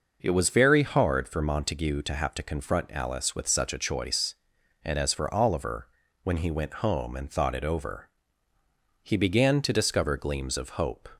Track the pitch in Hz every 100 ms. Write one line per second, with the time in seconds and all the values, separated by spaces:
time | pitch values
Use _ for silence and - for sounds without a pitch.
0 | _ _ 98 90 87 120 135 151 139 143
1 | 98 67 67 78 76 73 71 71 80 71
2 | - 73 71 - - 76 - 87 - 73
3 | 64 65 - - - - 67 69 - 67
4 | 64 - - - _ _ _ _ - 73
5 | 69 - 78 101 117 76 58 57 - _
6 | _ _ 95 82 85 78 73 - 110 78
7 | 60 64 69 - 67 64 76 82 52 50
8 | - _ _ _ _ _ _ _ _ _
9 | - 104 95 107 135 143 - 107 - 101
10 | 78 69 71 69 65 67 65 - 71 55
11 | -